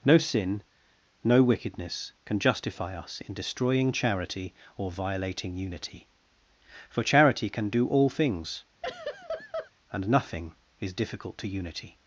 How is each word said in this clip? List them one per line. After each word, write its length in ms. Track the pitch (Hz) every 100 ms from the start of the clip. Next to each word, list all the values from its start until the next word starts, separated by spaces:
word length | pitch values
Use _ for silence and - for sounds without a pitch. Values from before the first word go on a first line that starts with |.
No 140 | 135 160
sin, 460 | - 113 90 104 - _ _ _ _ _
no 200 | 113 127
wickedness, 680 | 123 110 104 - 87 - - _
can 140 | - 104
justify 580 | 131 117 107 - 90 87
us 240 | - - -
in 80 |
destroying 560 | 92 - - 127 131 131
charity 640 | 131 123 98 87 98 92 - -
or 140 | - 95
violating 680 | 90 95 95 95 90 92
unity; 520 | 92 95 87 - 85 _ _ _ _ _ _ _ - -
for 140 | -
charity 480 | 110 143 151 - 104
can 180 | - 104
do 180 | 117 123
all 220 | 139 139
things, 540 | - 151 90 80 - _ _ 523 698 622 807 698 640 855 659 - _ _
and 160 | 98 95
nothing 460 | 135 - 82 82 - _ _
is 100 | 95
difficult 460 | 90 110 - 95 -
to 100 | 101
unity." 480 | 95 87 - - _